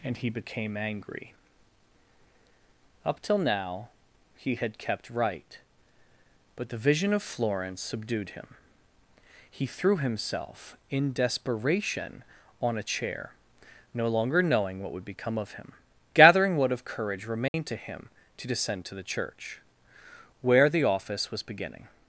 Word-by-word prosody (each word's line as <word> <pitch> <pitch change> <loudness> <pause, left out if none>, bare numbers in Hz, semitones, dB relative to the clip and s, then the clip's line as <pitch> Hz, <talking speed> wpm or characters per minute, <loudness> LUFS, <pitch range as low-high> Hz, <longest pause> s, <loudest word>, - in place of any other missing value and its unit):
And 120 -2 -5
he 120 - -3
became 110 -2 -6
angry. 105 -2 -7 1.7
Up - - -3
till 210 0 +2
now 95 - -2 0.4
he 130 -2 -3
had 115 -2 -5
kept - - -5
right, 115 -8 -3 1.0
but 125 -1 -8
the 120 - -7
vision 150 - +3
of 205 -1 +2
Florence 95 - -4
subdued 110 -3 -5
him. - - -14 1.0
He 135 - -5
threw 190 +10 +2
himself, 125 - -5 0.2
in 140 0 0
desperation, 125 - -1 0.4
on 120 -2 0
a 105 - -4
chair, - - -4 0.6
no 115 -1 -1
longer 120 +10 +3
knowing 100 - +1
what 100 - -7
would 90 - -10
become 110 +3 -6
of 105 - -7
him, - - -15 0.4
gathering 175 +3 +11
what 130 -2 +3
of 125 0 -5
courage 105 -4 -5
remained 135 +8 -3
to 115 - -5
him - - -12 0.3
to - - -10
descend 90 - -1
to - - -10
the 95 - -10
church, - - -7 0.8
where 125 +3 +7
the 165 -1 +2
Office 100 +1 0
was - - -5
beginning. - - -10
115 Hz, 140 wpm, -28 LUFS, 105-140 Hz, 1.7 s, gathering